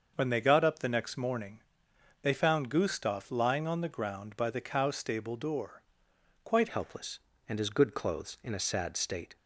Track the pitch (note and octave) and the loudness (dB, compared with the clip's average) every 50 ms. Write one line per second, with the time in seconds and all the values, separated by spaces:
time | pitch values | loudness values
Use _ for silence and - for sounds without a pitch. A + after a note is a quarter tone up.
0 | _ _ _ - C3+ B2+ A#2+ A#2 A2 C3+ C#3+ D#3+ D#3+ D#3+ D3 - - B2 A#2+ A#2 | _ _ _ -2 0 0 0 4 6 8 8 8 8 4 2 2 -2 0 0 0
1 | A2 - - C#3 B2 B2 B2+ A#2 G#2 G2 G#2+ A2 _ _ _ _ _ _ _ _ | -2 -2 -6 -4 -4 -4 -4 -4 -6 -10 -14 -18 _ _ _ _ _ _ _ _
2 | _ - _ _ - C#3+ C3+ - - D#3+ D#3+ D#3 C#3 A#2 C#3+ D#3+ G3 G3+ - - | _ -20 _ _ 0 0 2 4 4 2 4 2 0 0 2 2 2 2 -2 -2
3 | - G#2+ G2+ G2 - - C3 A#2+ A#2 B2 C3 D3 D#3 D#3+ E3+ E3+ E3+ E3 - - | -2 -2 -2 -2 -6 -4 0 2 2 2 2 0 -2 -2 -2 -2 -4 -6 -4 -4
4 | A2 G#2 G2 G2 G2+ G#2+ G#2 - A#2+ A#2 A2+ B2+ - - - C#3 C3+ C#3+ C3+ - | -4 -4 -4 -8 -12 -12 -4 -2 -2 -2 -2 -4 -8 -2 -2 0 0 0 -2 -4
5 | - - A2+ A2 G#2+ A2+ A#2+ A#2 D3 D#3 D#3 C3+ G#2 - - - _ _ _ _ | -4 -4 -4 -4 -4 -6 -8 -6 -4 -4 -4 -4 -4 -6 -12 -20 _ _ _ _
6 | _ _ _ _ _ _ _ _ _ - - A3+ A3+ - - G#2 E2+ - - - | _ _ _ _ _ _ _ _ _ 2 2 2 2 2 0 -4 -4 -4 -10 -12
7 | - - - - _ _ _ _ _ - A2 G#2 G#2+ G2+ - - C#3+ G#2 - - | -12 -12 -12 -14 _ _ _ _ _ -6 -4 -2 -2 0 4 4 4 4 4 -4
8 | - G2 E2 D2+ - - - - - B2+ G#2+ F#2 - - - G2 F2 D#2+ D#2 - | -2 -2 -2 -2 -6 -10 -14 -12 -8 -8 -6 -4 -2 -2 -2 -2 -2 -2 -4 -4
9 | - - G2 F2 - _ - _ _ | -4 -4 -4 -8 -8 _ -18 _ _